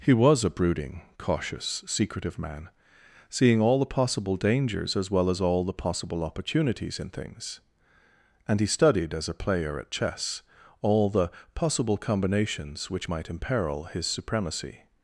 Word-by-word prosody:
He 140 - +7
was 130 +2 +7
a 95 - +3
brooding, 85 -5 -2 0.2
cautious, - - -3
secretive - - -2
man, 80 +4 -9 0.6
seeing 115 -3 +5
all 120 +4 +6
the 135 - +2
possible 125 -8 0
dangers 110 +3 +1
as 95 0 -2
well 90 -1 +3
as 90 0 0
all 90 -1 +2
the 95 +1 -3
possible 85 -2 -4
opportunities 95 - -2
in - - -8
things, - - -9 0.9
and 105 - +2
he 105 - +3
studied, 100 - +4
as 80 +1 -4
a 85 - -6
player 85 -6 -2
at - - -13
chess, - - -2 0.4
all 105 -1 +4
the 90 -3 +2 0.2
possible 145 -11 +1
combinations 100 -7 -1
which 95 -1 -5
might 80 -1 -5
imperil 75 -3 -2
his 90 -1 -4
supremacy. - - -3
95 Hz, 150 wpm, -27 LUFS, 85-115 Hz, 0.9 s, He